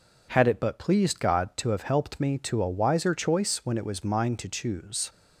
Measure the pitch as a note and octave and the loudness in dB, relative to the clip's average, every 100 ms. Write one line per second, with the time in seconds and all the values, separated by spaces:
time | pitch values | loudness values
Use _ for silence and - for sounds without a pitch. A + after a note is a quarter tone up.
0 | _ _ _ B2+ A#2+ A2 A2+ - - G3+ | _ _ _ 4 4 4 -2 -2 0 2
1 | F#3+ - G2 F2 F#2 - A#2+ G2+ - C#3 | 2 0 2 2 0 -4 -2 -2 0 0
2 | - - C#3 C#3 - A#2 F2+ F#2 A2+ E3 | 0 -4 -2 -2 -2 -2 -2 0 2 2
3 | F#3 E3 - E3+ G3+ - B2 A2+ G#2 F#2+ | 0 -2 0 0 0 -4 -2 -4 -4 -4
4 | G2+ G#2+ A#2 A#2 G2 - A#2+ F2+ G2+ - | 0 0 0 -2 -6 -6 -4 -6 -6 -8
5 | - _ _ _ | -8 _ _ _